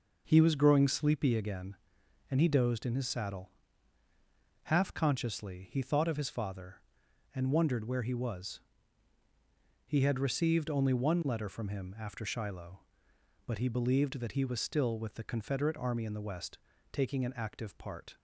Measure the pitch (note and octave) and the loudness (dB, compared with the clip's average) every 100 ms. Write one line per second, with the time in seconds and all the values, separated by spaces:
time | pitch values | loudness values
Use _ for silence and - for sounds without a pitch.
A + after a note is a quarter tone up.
0 | _ _ - D#3+ D#3+ D3 D3 C#3+ C#3 - | _ _ 6 8 8 6 6 8 6 4
1 | D3 D3+ C3+ A2+ G2+ F#2 F#2+ G2+ _ _ | 0 2 2 2 -2 -6 -8 -12 _ _
2 | _ _ _ C3 E3 C#3 A#2+ A#2 B2 B2 | _ _ _ 2 4 4 2 0 -2 -4
3 | C3 B2 G#2 G2 F#2 _ _ _ _ _ | -4 -4 -4 -6 -10 _ _ _ _ _
4 | _ _ _ _ _ _ - E3 F#3+ - | _ _ _ _ _ _ 0 0 2 0
5 | D#3 C3+ A#2 - G2+ F2+ F#2+ C3+ - D3+ | 0 2 -2 -6 -8 -10 -6 -6 0 0
6 | E3 D3 C#3 - G2+ F#2+ F2+ - _ _ | 0 -2 -4 -4 -4 -6 -12 -16 _ _
7 | _ _ _ C3 C3 D3+ D#3+ B2 G#2+ B2+ | _ _ _ -2 2 2 2 0 -2 -4
8 | A#2 A#2+ B2 F2+ F#2 - _ _ _ _ | -2 -2 -4 -6 -10 -14 _ _ _ _
9 | _ _ _ _ _ _ _ _ _ D3 | _ _ _ _ _ _ _ _ _ 2
10 | C#3 C3 C3+ - E3 E3 D#3 C#3+ C3+ B2+ | 2 2 -2 0 2 2 0 2 2 2
11 | C3+ F3 D3 A2+ G#2 - G#2 G2+ F#2 G#2+ | 2 2 0 -2 -4 -4 -4 -4 -6 -8
12 | G#2+ - A2 - G#2 F#2 E2+ F#2+ _ _ | -10 -6 -6 -4 -4 -6 -12 -16 _ _
13 | _ _ _ _ - G#2 B2 A#2+ A#2+ C3 | _ _ _ _ -6 -2 0 0 2 2
14 | D3 C3+ A#2 C#3 C3 B2 - D#3 B2 A2+ | 2 -2 -4 -2 -2 -4 -2 0 0 -2
15 | A2 - - A#2 - C3+ D3 D#3 B2 A#2+ | -6 -8 -4 -6 -2 -2 -2 -2 -4 -2
16 | A2+ G#2 G#2 F2+ - - _ _ _ - | -4 -4 -6 -6 -10 -14 _ _ _ -4
17 | C3+ C3+ B2 A#2+ A2 - G#2+ - G#2 E2+ | -2 -2 -4 -4 -8 -6 -10 -8 -10 -10
18 | - - | -12 -20